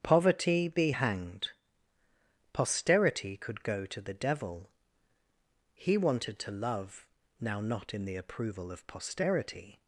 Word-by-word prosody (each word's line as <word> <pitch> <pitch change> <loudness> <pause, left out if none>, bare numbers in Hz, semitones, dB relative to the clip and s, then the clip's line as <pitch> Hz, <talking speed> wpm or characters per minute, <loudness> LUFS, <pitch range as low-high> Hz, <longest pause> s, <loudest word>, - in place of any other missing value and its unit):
Poverty 175 +1 +6
be 165 -2 +3
hanged! 100 -9 -1 1.0
Posterity 100 0 +4
could 115 +1 -9
go 100 -4 -2
to 100 - -8
the 100 -1 -8
devil! 100 - -3 1.0
He 190 +3 +2
wanted 125 - +1
to - - -6
love 100 -2 -5 0.4
now 105 -3 -3
not 110 -1 -4
in 100 -2 -5
the 95 -1 -5
approval 95 -1 -6
of 90 - -13
posterity. - - -2
105 Hz, 120 wpm, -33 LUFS, 95-140 Hz, 1.0 s, Poverty